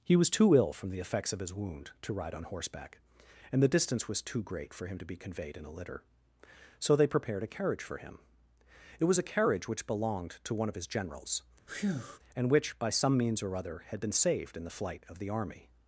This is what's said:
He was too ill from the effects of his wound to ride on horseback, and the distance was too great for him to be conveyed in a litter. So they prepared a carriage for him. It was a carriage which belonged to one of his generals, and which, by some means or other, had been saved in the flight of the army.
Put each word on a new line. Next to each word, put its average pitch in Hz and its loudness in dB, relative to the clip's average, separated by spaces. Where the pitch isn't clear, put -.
He 175 6
was 175 6
too 208 8
ill 92 6
from - -8
the 92 -4
effects 98 -2
of 98 -8
his 90 -6
wound 92 -8
to - -6
ride 85 -4
on 82 -10
horseback, 80 -10
and 131 4
the 139 8
distance 131 2
was - -2
too - -4
great 80 -8
for 90 -8
him 95 -6
to 87 -10
be 87 -8
conveyed 85 -10
in 78 -12
a 73 -12
litter. - -10
So - 6
they 147 6
prepared 113 -2
a 110 -10
carriage 175 -2
for - -10
him. - -14
It 160 4
was 180 4
a - -6
carriage 139 2
which - -6
belonged 104 -2
to - -4
one 107 0
of 101 -8
his 87 -8
generals, - -6
and 123 0
which, 147 2
by 113 0
some 135 4
means 117 2
or 95 -4
other, 87 -8
had 104 -8
been 104 -2
saved 110 0
in 85 -8
the 85 -10
flight 87 -6
of 85 -14
the 98 -6
army. 104 -4